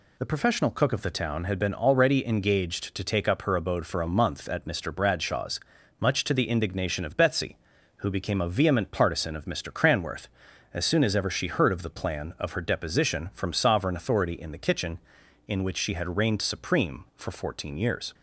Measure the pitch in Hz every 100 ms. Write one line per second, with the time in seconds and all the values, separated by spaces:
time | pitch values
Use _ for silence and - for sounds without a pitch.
0 | _ _ 120 151 240 - 135 - 143 104
1 | 90 - 78 76 90 98 101 - 123 131
2 | 127 139 120 110 98 98 87 - - -
3 | 92 107 101 95 - 92 85 90 82 92
4 | 82 98 110 71 - 87 - - 82 80
5 | 98 87 - 65 50 - - - _ _
6 | 117 135 - 135 123 117 107 95 90 -
7 | 80 - 165 - - - _ _ _ _
8 | 107 95 - 98 87 92 156 131 95 -
9 | 107 78 82 78 80 85 - - 160 117
10 | 80 - - _ - - _ - - 165
11 | 120 98 92 - 87 - 147 87 82 -
12 | 87 76 80 - 87 95 85 90 82 101
13 | 156 73 90 - 90 - 120 107 92 87
14 | - 110 87 85 80 73 - 180 85 85
15 | _ - - _ - 98 92 85 - 87
16 | 87 90 110 107 - - - 180 87 65
17 | - _ - - 78 - 78 73 117 90
18 | - -